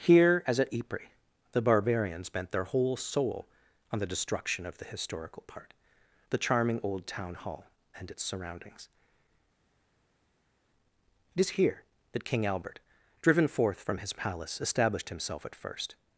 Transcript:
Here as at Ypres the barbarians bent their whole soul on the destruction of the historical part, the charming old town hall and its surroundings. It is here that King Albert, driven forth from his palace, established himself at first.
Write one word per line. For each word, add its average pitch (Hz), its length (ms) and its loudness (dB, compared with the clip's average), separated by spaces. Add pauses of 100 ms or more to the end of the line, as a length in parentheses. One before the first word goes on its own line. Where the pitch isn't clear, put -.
Here 170 440 8
as 123 120 2
at - 140 0
Ypres - 320 -6 (460)
the 123 100 2
barbarians 107 680 2
bent 92 220 -6
their 92 120 0
whole 127 340 0
soul 113 500 -2 (440)
on 113 80 -2
the 101 80 -2
destruction - 580 -4
of 85 140 -10
the - 60 -10
historical - 600 -10
part, - 300 -16 (560)
the 127 80 0
charming 117 420 2
old 95 240 -4
town 90 300 -10
hall 85 300 -10 (300)
and 90 140 -12
its - 140 -10
surroundings. 90 680 -10 (2500)
It 175 60 2
is - 160 2
here - 260 2 (300)
that 120 120 -6
King 110 220 2
Albert, 95 320 -4 (420)
driven 160 260 6
forth 110 340 0
from 98 180 -2
his 101 160 -8
palace, 85 480 -6
established 110 480 0
himself 85 360 -8
at - 100 -10
first. - 400 -10 (220)